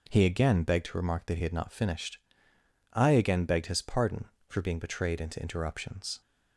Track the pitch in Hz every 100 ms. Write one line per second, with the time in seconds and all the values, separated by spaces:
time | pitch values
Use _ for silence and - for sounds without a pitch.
0 | - 110 92 90 135 92 82 87 - 90
1 | 87 85 - 85 82 85 - - 107 85
2 | - - _ _ _ _ _ _ _ 113
3 | 139 139 104 90 85 85 82 90 - -
4 | 117 - - _ _ - 90 82 85 -
5 | 90 82 80 - - 87 80 - - 98
6 | - - _ _ _